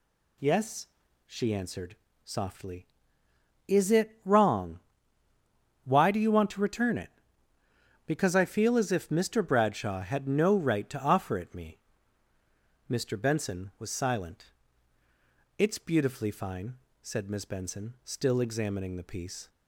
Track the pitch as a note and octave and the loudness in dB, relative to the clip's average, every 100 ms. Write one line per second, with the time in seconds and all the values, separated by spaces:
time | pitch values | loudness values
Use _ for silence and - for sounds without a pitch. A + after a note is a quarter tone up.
0 | _ _ _ _ C#3 F#3 A3 - - _ | _ _ _ _ 2 2 0 -10 -16 _
1 | _ _ _ - A#2+ G2+ F#2 - F2+ - | _ _ _ -4 -2 0 -4 -8 -10 -14
2 | _ _ - - F#2+ - G2 F2+ _ _ | _ _ -8 -6 -6 -8 -12 -12 _ _
3 | _ _ _ _ _ _ - G3 F#3+ A3 | _ _ _ _ _ _ 2 2 6 4
4 | G#3+ - F#3 G#3 G3 G#2+ F2 E2 _ _ | 2 -8 4 6 6 2 -2 -12 _ _
5 | _ _ _ _ _ _ _ _ C3 C3+ | _ _ _ _ _ _ _ _ 2 4
6 | F3 G#3+ A3 G#3+ G#3 G3 G3+ - A#3+ C#3 | 6 4 4 4 4 0 -4 0 -2 -2
7 | E2 _ _ _ _ _ _ _ _ _ | -6 _ _ _ _ _ _ _ _ _
8 | - D#3+ F#3+ F#3 F3+ - A3 A#3+ F#3+ F3+ | -8 0 2 4 2 2 4 4 2 0
9 | - D#3 F#3+ A#3 F3+ B2 G#2+ - A2+ F#2+ | 0 -2 0 -2 2 4 4 0 -6 -6
10 | F#2 C#3 C3+ C#3 E3+ G#3 C#3 G#2 - C#3 | -4 -4 0 2 4 4 2 0 -2 -4
11 | C3+ F#3 - G2 E2 F2+ D#2+ - _ _ | 2 2 2 -4 -4 -12 -12 -16 _ _
12 | _ _ _ _ _ _ _ _ - A#2+ | _ _ _ _ _ _ _ _ -6 -6
13 | - G2+ C3+ D3+ - F2+ F#2+ _ A2 - | -4 -4 -2 -2 -4 -10 -12 _ -10 -4
14 | C3 A#2+ F2 G2 - _ _ _ _ _ | -2 -2 -6 -16 -20 _ _ _ _ _
15 | _ _ _ _ _ - G#3+ - - D#3+ | _ _ _ _ _ -2 -2 -2 0 0
16 | C3+ B2+ G#2+ - G2 F#2 G#2 B2+ _ _ | 0 -2 -6 -4 -8 -8 -10 -12 _ _
17 | - A#2 G2 G#2 - F#2+ F#2 G2+ A2 B2 | -8 -8 -4 -8 -6 -8 -8 -10 -12 -14
18 | - - C#3 B2 A#2+ A2+ G#2 G2 F#2+ F2+ | -16 -2 0 0 0 -2 -4 -4 -6 -8
19 | F2 F#2+ F2 - - _ | -10 -10 -10 -12 -18 _